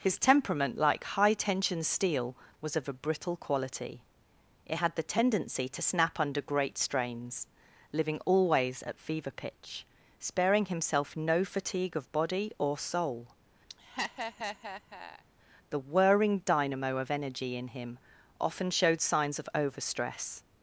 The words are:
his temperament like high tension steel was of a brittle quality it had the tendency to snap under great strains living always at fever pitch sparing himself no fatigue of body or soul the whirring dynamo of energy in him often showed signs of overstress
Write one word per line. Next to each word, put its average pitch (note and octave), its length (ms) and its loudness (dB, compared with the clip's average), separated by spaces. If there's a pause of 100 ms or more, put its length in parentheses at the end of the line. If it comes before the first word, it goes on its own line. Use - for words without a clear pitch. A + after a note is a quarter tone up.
his F#3 160 0
temperament F3+ 600 4
like D3 240 4
high G#3 320 4
tension F#3 480 -2
steel C3+ 520 0 (240)
was D#3 160 -6
of D3 140 0
a C3+ 40 -4
brittle D#3 440 -2
quality - 680 -4 (640)
it D#3 120 -4
had D#3+ 200 0
the D#3+ 80 -2
tendency G3 640 0
to - 140 -8
snap E3+ 400 0
under C#3+ 200 0
great C#3+ 360 -2
strains B2 720 -4 (420)
living D3+ 280 -2
always D#3+ 640 4
at - 140 -8
fever D#3+ 340 -4
pitch - 540 -12 (320)
sparing G3 500 2
himself D#3+ 500 0
no D#3+ 260 2
fatigue F#3 540 -4
of C#3 160 -6
body F#3 460 -2
or D3 200 0
soul B2+ 560 -4 (2250)
the C#3+ 100 -2
whirring F#3+ 680 6
dynamo C3+ 520 2
of C3 120 -4
energy C3 460 -4
in B2 100 -6
him B2 320 -10 (420)
often F#3 300 -2
showed E3 300 4
signs D3 400 0
of - 160 -10
overstress - 880 -4 (180)